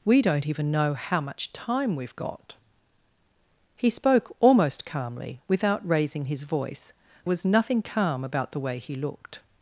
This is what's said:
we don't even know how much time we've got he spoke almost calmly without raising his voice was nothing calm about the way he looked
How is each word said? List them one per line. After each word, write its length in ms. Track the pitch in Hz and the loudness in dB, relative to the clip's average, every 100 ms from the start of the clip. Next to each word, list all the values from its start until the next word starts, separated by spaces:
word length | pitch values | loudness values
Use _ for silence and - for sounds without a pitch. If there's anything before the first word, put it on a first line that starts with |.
we 180 | 208 262 | 4 4
don't 260 | 214 147 147 | 4 0 -2
even 240 | 151 147 | -2 0
know 220 | 151 147 | 0 0
how 280 | 139 - 175 | -2 -2 -4
much 320 | 139 - - | -4 -10 -12
time 420 | - - 254 269 | -10 -4 -2 -2
we've 200 | 147 123 | -4 -6
got 400 | - - - - - _ _ _ _ _ _ _ _ _ _ _ | -8 -10 -10 -20 -20 _ _ _ _ _ _ _ _ _ _ _
he 140 | _ 247 | _ 0
spoke 460 | - 269 262 - - | 2 4 4 2 4
almost 460 | 247 254 151 - | 6 8 4 -2
calmly 540 | - 147 120 120 - 127 - | -8 -6 -6 -8 -10 -12 -4
without 400 | 190 208 202 175 | 0 0 -2 0
raising 380 | 160 151 151 | 0 0 -4
his 180 | 135 139 | -6 -6
voice 500 | 143 156 131 - - _ _ _ | -4 -4 -4 -10 -18 _ _ _
was 200 | - 175 | -4 0
nothing 380 | 185 214 220 240 | 4 4 4 -2
calm 420 | - 214 185 131 | -2 -2 0 -2
about 280 | 131 139 127 | -2 -4 -4
the 60 | 147 | -4
way 200 | 135 123 | -4 -6
he 160 | - | -8
looked 460 | 135 143 - - - _ _ | -6 -6 -8 -20 -20 _ _